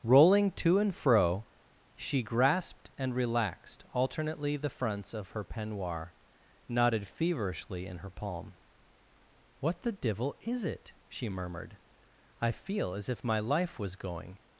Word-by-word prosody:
Rolling 175 - +9
to 175 +3 +4
and 205 -2 +2
fro, 110 - +4 0.5
she 135 -4 0
grasped 130 - +2
and 130 -2 -2
relaxed 120 -6 -1
alternately 145 +3 0
the 145 +1 -2
fronts 105 -6 -3
of 105 -4 -6
her 105 - -5
peignoir, 95 -7 -5 0.5
knotted 120 -4 +3
feverishly 100 - -2
in 90 -2 -9
her 95 - -9
palm. 90 -3 -7 1.0
"What 165 - -1
the 235 - +1
divil 125 - -2
is 240 -2 -2
it?" - - -6
she 120 - -4
murmured. 90 -3 -6 0.6
"I 115 - +3
feel 120 - -3
as 100 0 -2
if 120 -4 -3
my 110 -2 +2
life 145 +10 0
was 100 -4 -2
going 95 0 -8
115 Hz, 140 wpm, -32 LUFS, 100-145 Hz, 1.0 s, Rolling